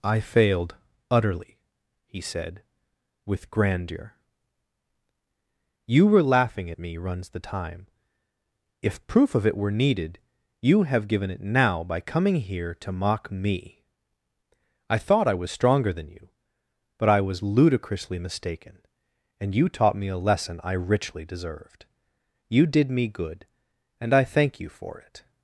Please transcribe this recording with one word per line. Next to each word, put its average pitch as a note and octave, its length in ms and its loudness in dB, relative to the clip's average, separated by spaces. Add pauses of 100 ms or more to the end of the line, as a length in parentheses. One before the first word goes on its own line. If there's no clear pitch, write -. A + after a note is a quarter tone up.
"I G#2+ 160 2
failed G2 580 2 (340)
utterly," G#2+ 500 0 (460)
he F#2 140 -12
said, E2+ 420 -8 (640)
with G2+ 240 -6
grandeur. F#2 640 -2 (1700)
"You C#3+ 220 6
were G#3 160 6
laughing B2+ 480 0
at - 80 -10
me E2+ 180 -8
runs F2+ 340 -6
the - 100 -10
time; F2 460 -10 (960)
if - 260 -4
proof C4+ 260 2
of G#2+ 120 0
it - 120 0
were G2+ 260 -2
needed, F2+ 360 -2 (420)
you F3+ 220 4
have A#2 260 -2
given G2 200 0
it F#2 120 -10
now G2+ 420 0
by F2 160 -4
coming F#3 360 0
here F2+ 400 -6
to - 180 -10
mock G2+ 360 -2
me. G2 540 -6 (1040)
I A2 100 0
thought G3+ 300 2
I G#2 60 0
was F2+ 180 -6
stronger B2 400 2
than D#2+ 160 -10
you, - 220 -20 (680)
but G#2+ 120 4
I G2+ 100 6
was F#2+ 220 -4
ludicrously G#2 760 0
mistaken, - 640 -10 (560)
and G2+ 160 -4
you D3 140 2
taught G#2+ 300 2
me G2 100 -6
a F#2 180 -4
lesson F#2 380 0
I F2+ 80 -4
richly F2+ 540 -2
deserved; E2+ 580 -12 (640)
you D3 180 4
did D3 240 2
me B2 180 -2
good, E2+ 380 -10 (540)
and A#2 140 0
I C3+ 100 6
thank - 380 -2
you E2 80 -10
for - 300 -14
it. - 240 -20 (200)